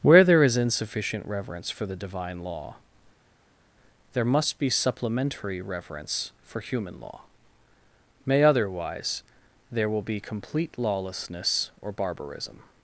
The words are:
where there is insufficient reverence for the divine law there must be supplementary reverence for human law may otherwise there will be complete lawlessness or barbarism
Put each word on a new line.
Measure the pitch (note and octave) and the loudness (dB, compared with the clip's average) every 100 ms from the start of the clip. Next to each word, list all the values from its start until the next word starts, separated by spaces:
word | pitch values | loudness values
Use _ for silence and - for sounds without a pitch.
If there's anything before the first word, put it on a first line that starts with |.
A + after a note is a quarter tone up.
where | C#3 E3+ | 10 10
there | F3+ E3 | 10 8
is | C#3 A#2+ | 6 4
insufficient | A#2+ - A2 A2 - G#2+ - | 0 -2 -4 -4 -4 -6 -4
reverence | G2+ G2 F2 - | -6 -6 -8 -10
for | - | -8
the | G2+ | -6
divine | F#2 G2 F#2 F2+ F2+ | -6 -6 -6 -6 -6
law | F2 E2 C#2+ - _ _ - _ _ _ _ _ _ _ _ _ _ | -6 -8 -10 -14 _ _ -20 _ _ _ _ _ _ _ _ _ _
there | B2+ | 0
must | A#2 C#3+ D#3 - | 2 2 0 -2
be | C3+ | -2
supplementary | - B2+ - A#2 A#2 C#3+ - G2+ F#2 | 0 0 -2 -2 0 -2 -4 -6 -6
reverence | F#2+ F2+ - D2+ D2+ - - _ - | -6 -8 -8 -12 -8 -8 -8 _ -12
for | A2+ | -10
human | - B2 F#2 B1+ | -4 -4 -4 -10
law | G#1+ - - _ _ _ _ _ _ _ _ _ | -14 -16 -20 _ _ _ _ _ _ _ _ _
may | C3 C#3 | 0 6
otherwise | D3+ C3+ G2+ F2+ D#2+ E2+ - - - _ _ _ _ | 6 6 0 -4 -6 -6 -6 -8 -12 _ _ _ _
there | A#2 G#2+ | -2 0
will | G#2+ | 0
be | A2 G#2+ | -2 -6
complete | - G#2 - D3+ E3 - | -6 -10 -4 -4 -4 -4
lawlessness | A#2 G2 F#2+ F#2 - F2 - - - _ | -2 -2 -4 -8 -10 -6 -4 -4 -4 _
or | G#2 | -10
barbarism | G2+ F#2+ D2+ C#2+ C#2+ - G1+ - _ | -4 -4 -4 -8 -10 -12 -14 -20 _